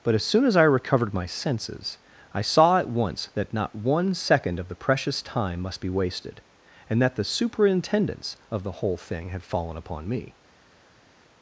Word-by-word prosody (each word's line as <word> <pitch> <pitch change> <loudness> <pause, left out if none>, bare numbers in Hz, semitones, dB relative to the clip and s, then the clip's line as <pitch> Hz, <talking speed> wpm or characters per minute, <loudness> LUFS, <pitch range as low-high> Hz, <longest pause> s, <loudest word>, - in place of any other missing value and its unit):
But 115 - +3
as 110 - +1
soon 225 +6 +4
as 235 -8 +4
I 165 - +10
recovered 130 -6 +3
my 90 -2 -3
senses 110 - -5 0.4
I 100 - -2
saw 160 - +7
at - - -3
once 115 -7 -2
that - - -4
not - - -3
one 150 - +1
second 130 - +2
of 90 - -7
the 90 - -10
precious 135 +7 0
time 95 -8 -4
must 95 0 -7
be 95 - -4
wasted, 95 -1 -4 0.5
and 115 +2 +2
that 130 0 +3
the 105 - -1
superintendence 205 - +1
of 110 -4 -5
the 100 -2 -7
whole 90 0 -2
thing 85 +3 -9
had 95 -1 -9
fallen 85 -1 -5
upon 80 0 -10
me. 125 +3 -6
110 Hz, 185 wpm, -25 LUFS, 90-155 Hz, 0.5 s, I